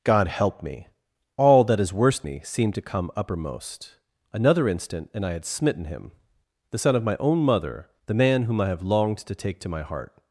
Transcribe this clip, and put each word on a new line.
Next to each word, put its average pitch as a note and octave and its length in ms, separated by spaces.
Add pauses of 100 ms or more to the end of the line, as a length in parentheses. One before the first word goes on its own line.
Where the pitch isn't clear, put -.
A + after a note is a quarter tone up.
"God G#2 240
help F#2+ 360
me! C2+ 240 (500)
all C3+ 260
that A2 160
is F#2 140
worst A#2+ 340
me C#2 220
seemed A2 300
to G2+ 80
come F2+ 340
uppermost. - 800 (360)
Another C3+ 360
instant, E2+ 460
and G2+ 100
I F2+ 80
had E2 120
smitten - 420
him: C2+ 260 (580)
the A#2 80
son C3 200
of A2+ 80
my G#2 140
own D#3+ 220
mother, D#2+ 500 (160)
the G#2+ 80
man B2+ 300
whom A2+ 160
I G2 80
have F2+ 140
longed G#2+ 360
to - 180
take G2 240
to - 80
my D#2+ 140
heart. D2+ 380 (100)